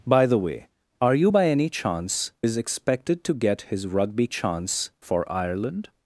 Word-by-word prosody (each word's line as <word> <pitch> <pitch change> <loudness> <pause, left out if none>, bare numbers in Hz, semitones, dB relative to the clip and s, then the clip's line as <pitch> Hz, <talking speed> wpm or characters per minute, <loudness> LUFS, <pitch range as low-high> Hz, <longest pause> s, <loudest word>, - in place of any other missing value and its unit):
By 130 0 +6
the 125 -2 +4
way, 90 -5 -5 0.3
are 125 +1 +5
you 180 +9 +5
by 200 -4 +5
any 150 +1 +3
chance 90 - -2
is 115 -1 0
expected 130 +8 -1
to 170 - 0
get 110 -6 0
his 100 -3 -6
Rugby 100 +5 0
chance 90 -4 -2
for - - -3
Ireland?" 100 - -4
120 Hz, 170 wpm, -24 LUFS, 95-140 Hz, 0.3 s, By